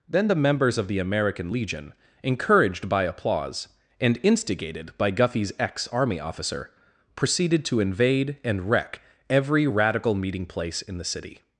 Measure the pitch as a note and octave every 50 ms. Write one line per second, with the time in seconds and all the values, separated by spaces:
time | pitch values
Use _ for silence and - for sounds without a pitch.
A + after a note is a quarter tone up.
0 | _ - D#3+ F#3 G#3+ G#3+ F#3+ D#3 C#3 C#3+ D3 C#3 C3+ B2 A2+ A#2 G2+ G2 G#2 F#2+
1 | F2+ F#2 G2+ G#2+ G#2 G2+ F#2 - F2+ E2+ G#2+ B2+ A2 F2+ - D2+ D2 D2 - _
2 | _ _ _ _ - C3 B2+ - - - G#3+ G3 C3+ G2 F2+ - - G2 G2+ G2
3 | F#2 E2+ - - - A#2+ G2 D#2 C#2 C#2 C2 - - - _ _ _ _ _ _
4 | B2+ A#2+ A#2+ A#2 - G3+ A3+ A3 - - G2 D#2 E2 D#2 D#2+ D#2 D#2+ D#2+ - -
5 | G#2+ G#2 F#2+ G#2 A#2+ A#2+ - A#2 G#2 F#2+ - - A#2+ G2 - - - - A2+ B2
6 | C3+ B2 F#2 D#2 D2 D#2+ D#2+ - D2+ - - C#2 - - _ _ _ _ _ _
7 | _ _ _ - C#3+ B2+ - - F3+ E3 E3 D#3+ C#3+ - B2+ A2+ G2+ F#2+ F#2+ F#2+
8 | B2 B2+ C3+ C3+ C3+ C#3 C#3+ - - G2 G2 F#2+ F2+ G2 A#2+ G2+ - - - -
9 | _ _ _ _ _ _ C3 C#3 C3+ C#3 D3+ D3+ D3+ C#3 G2+ G#2 G#2+ A2 A2 A2+
10 | - A#2+ G#2 G2 F#2+ F#2+ F#2+ F#2 F#2 E2 - F#2+ E2+ E2+ - - - - F#2+ F2
11 | E2+ - - D#2 D2+ D#2 D2 - _ _ _